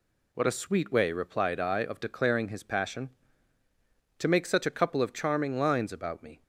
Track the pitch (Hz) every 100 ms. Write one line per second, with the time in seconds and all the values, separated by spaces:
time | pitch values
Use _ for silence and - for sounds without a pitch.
0 | _ _ _ - 123 - - 196 151 120
1 | 90 85 87 113 92 87 90 98 - 107
2 | 113 - 127 117 107 107 - 101 95 -
3 | 131 _ _ _ _ _ _ _ _ _
4 | _ _ 151 175 175 185 147 - 175 139
5 | 117 - 156 147 143 127 147 135 104 92
6 | 87 82 78 -